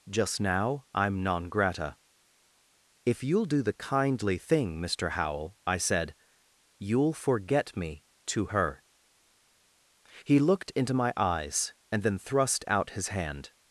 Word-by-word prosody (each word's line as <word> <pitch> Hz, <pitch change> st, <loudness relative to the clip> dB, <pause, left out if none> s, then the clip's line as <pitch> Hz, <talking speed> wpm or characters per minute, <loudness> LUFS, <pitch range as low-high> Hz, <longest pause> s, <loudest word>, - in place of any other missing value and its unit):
Just 110 Hz, +1 st, 0 dB
now 105 Hz, +9 st, 0 dB
I'm 100 Hz, -1 st, +1 dB
non 90 Hz, -2 st, -1 dB
grata." 95 Hz, -1 st, 0 dB, 1.1 s
"If 120 Hz, +1 st, +1 dB
you'll 190 Hz, -, +2 dB
do 150 Hz, -5 st, +2 dB
the 105 Hz, -5 st, -3 dB
kindly 130 Hz, -9 st, +1 dB
thing, 125 Hz, -, +1 dB
Mister 90 Hz, -, -1 dB
Howell," 75 Hz, +7 st, -4 dB
I 90 Hz, -, +2 dB
said, 85 Hz, -3 st, +1 dB, 0.6 s
"you'll 125 Hz, +10 st, +2 dB
forget 135 Hz, -3 st, 0 dB
me 80 Hz, -5 st, -7 dB, 0.2 s
to -, -, -1 dB
her." -, -, 0 dB, 1.4 s
He 145 Hz, 0 st, +6 dB
looked 185 Hz, +7 st, +3 dB
into 130 Hz, 0 st, 0 dB
my 125 Hz, -1 st, +1 dB
eyes 80 Hz, -4 st, +1 dB, 0.2 s
and 110 Hz, -2 st, 0 dB
then 100 Hz, -4 st, +1 dB
thrust 135 Hz, +2 st, +2 dB
out -, -, +1 dB
his -, -, -3 dB
hand. 75 Hz, -8 st, -6 dB
105 Hz, 135 wpm, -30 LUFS, 90-135 Hz, 1.4 s, He